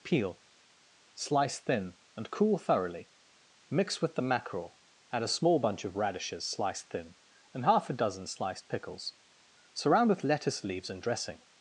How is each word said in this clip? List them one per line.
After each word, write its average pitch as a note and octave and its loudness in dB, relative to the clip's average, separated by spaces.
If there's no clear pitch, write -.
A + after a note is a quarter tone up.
Peel, G2+ 2
slice C#3 0
thin, F#2+ 0
and A2+ -10
cool G#3 4
thoroughly. F#2 0
Mix - 0
with E3 -2
the C#3+ 0
mackerel, A#2 -2
add A#2 -2
a A2 -2
small E3 4
bunch G#2+ 0
of F#2+ -4
radishes F#2+ -2
sliced - -4
thin, E2 -8
and B2 -6
half G3+ 4
a D3 -4
dozen G2 -2
sliced - -6
pickles. - -8
Surround G#3+ 4
with F#3 2
lettuce C#3+ 0
leaves F#2 -6
and F#2+ -8
dressing. G2+ -4